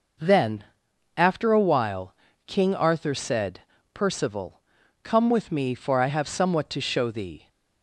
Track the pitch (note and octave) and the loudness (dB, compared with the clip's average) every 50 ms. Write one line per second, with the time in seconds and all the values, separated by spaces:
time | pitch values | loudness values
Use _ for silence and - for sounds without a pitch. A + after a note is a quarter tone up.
0 | _ _ _ _ D#3 F3 G3 F#3 B2+ A2 A2 G#2 - _ _ _ _ _ _ _ | _ _ _ _ 2 4 4 4 4 0 -4 -8 -12 _ _ _ _ _ _ _
1 | _ _ _ - E3+ F#3 F#3 - - A3+ A3 G#3+ G#3 F3 D3+ C3 A2+ G#2 G2 F#2 | _ _ _ 2 2 2 2 0 0 2 4 4 4 4 2 2 0 -2 -4 -6
2 | F#2 - _ _ _ _ _ _ _ - - G3 F#3+ F#3+ G3 - - D#3+ E3 D#3 | -10 -12 _ _ _ _ _ _ _ -6 -2 0 0 2 2 2 2 0 0 0
3 | - D3+ C3+ - - - C3 A2+ G#2 F#2+ F2+ - _ _ _ _ _ _ _ - | -2 -4 -4 -4 -4 -2 -2 -2 -2 -4 -6 -12 _ _ _ _ _ _ _ -4
4 | G#3 F#3+ - - D3+ A#2+ G2+ G#2 F#2 - _ _ _ _ _ _ _ _ _ _ | -2 -2 -2 -2 -4 -4 -4 -6 -8 -8 _ _ _ _ _ _ _ _ _ _
5 | _ - - A3+ A#3 A#3 A#3+ A3 - - E3+ D3 C3+ B2+ B2 - - - C3+ B2+ | _ 2 2 2 4 4 0 0 -2 -2 -4 -2 -2 -2 -4 -4 -2 0 2 2
6 | B2+ C#3 C#3+ D#3 C#3+ - - - F#3 F#3 F3 D#3 C#3 _ - C#3+ - - - D3 | 2 2 0 -2 -4 -4 -2 0 0 2 2 -2 -2 _ -6 -6 -6 -2 -2 -2
7 | B2 A#2+ G#2+ A2 G2 F2 D2+ D2 - _ _ _ _ _ _ _ | -2 -2 -4 -6 -8 -10 -12 -16 -20 _ _ _ _ _ _ _